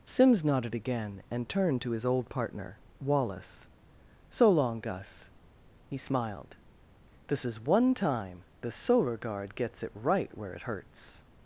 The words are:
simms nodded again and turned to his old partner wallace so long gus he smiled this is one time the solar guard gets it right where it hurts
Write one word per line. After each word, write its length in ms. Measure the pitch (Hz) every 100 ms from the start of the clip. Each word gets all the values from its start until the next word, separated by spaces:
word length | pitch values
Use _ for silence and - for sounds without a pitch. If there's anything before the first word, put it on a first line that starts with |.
simms 380 | - - 262 214
nodded 320 | 151 135 117
again 480 | 113 131 120 107 98 -
and 180 | 120 117
turned 340 | 196 190 127
to 100 | 123
his 140 | 113
old 240 | 123 127 120
partner 520 | 135 117 104 101 110 - -
wallace 680 | 135 143 120 95 - - - - - - - - -
so 200 | - 226
long 280 | 170 127 113
gus 520 | 113 95 101 - - - - - - - -
he 100 | 139
smiled 600 | - 131 113 82 - - - - - - - - -
this 180 | 139
is 140 | 127 107
one 340 | 113 202 254
time 520 | 254 180 120 95 90 - -
the 100 | 120
solar 460 | - - 240 139 113
guard 380 | 120 101 101
gets 280 | - 117 -
it 80 | -
right 420 | 104 123 190 113 -
where 160 | 101
it 100 | 92
hurts 600 | - 98 - - - - - -